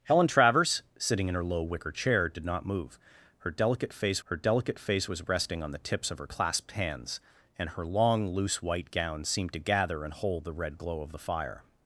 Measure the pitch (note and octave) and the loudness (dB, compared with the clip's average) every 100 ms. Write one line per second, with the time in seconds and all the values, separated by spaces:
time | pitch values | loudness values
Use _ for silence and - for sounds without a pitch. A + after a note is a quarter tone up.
0 | - E3 E3+ - A#2+ C3+ E3+ - - _ | 6 6 8 8 8 8 2 -2 -6 _
1 | - G#2 F#2 F2+ F2 E2+ E2 E2+ D#2 - | 0 2 2 0 0 0 -2 -4 -6 -2
2 | C3 A2 E2+ E2 E2 F2 D#2 G2 D2 - | 2 4 2 -2 -4 -2 -2 -4 -6 -14
3 | - - - _ - D#2+ A2+ B2 - - | -20 -20 -20 _ -8 0 0 0 -4 -2
4 | G2+ F#2+ - F2 A2+ B2 - - - G2 | 0 0 -4 -2 2 2 0 -6 0 0
5 | - E2+ E2+ F2+ - E2 D#2 C#2+ - G2+ | 0 -6 -2 -2 0 -4 -6 -8 -4 -4
6 | - D2+ D2 - E2+ - - G#2+ E2+ C2+ | -4 -8 -10 -2 -2 -2 -6 -4 -2 -4
7 | A#1+ - _ _ _ - F2 - E2+ G2 | -10 -12 _ _ _ -8 -6 -4 -2 4
8 | A#2 A2+ G2+ F2+ G2 - F2 F2 - F2 | 4 4 0 0 -2 -2 -2 -2 -2 -2
9 | E2 D#2 D#2 - F2+ E2 D#2 G2+ F2 D#2+ | -2 -4 -4 -2 -2 -4 0 2 2 -2
10 | D2+ D#2 G2+ E2+ D#2+ D#2+ D#2+ D2 E2+ E2 | -6 -4 -2 -2 -6 -6 -6 -6 -6 -6
11 | D2+ D#2+ - E2 C#2 G#1 - _ | -6 -8 -4 -4 -4 -8 -18 _